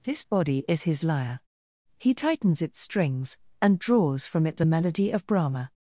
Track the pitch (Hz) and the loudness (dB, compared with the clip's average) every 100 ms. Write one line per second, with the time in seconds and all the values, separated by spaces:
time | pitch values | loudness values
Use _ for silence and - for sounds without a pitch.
0 | - 294 - 196 147 135 - 165 170 151 | -6 -6 -2 0 2 0 0 0 0 0
1 | 165 147 123 123 _ _ _ _ _ _ | 0 0 -2 -8 _ _ _ _ _ _
2 | 254 262 302 320 196 156 160 - - 208 | 0 0 0 0 0 0 -2 -6 -4 -2
3 | 156 131 131 - - - 202 185 - 240 | 0 -2 -6 -12 -20 0 2 2 2 2
4 | 160 135 - 165 160 - 160 165 175 165 | 2 0 -2 0 0 2 2 2 0 0
5 | 196 214 - 202 151 131 131 _ | 0 -2 0 0 0 -4 -8 _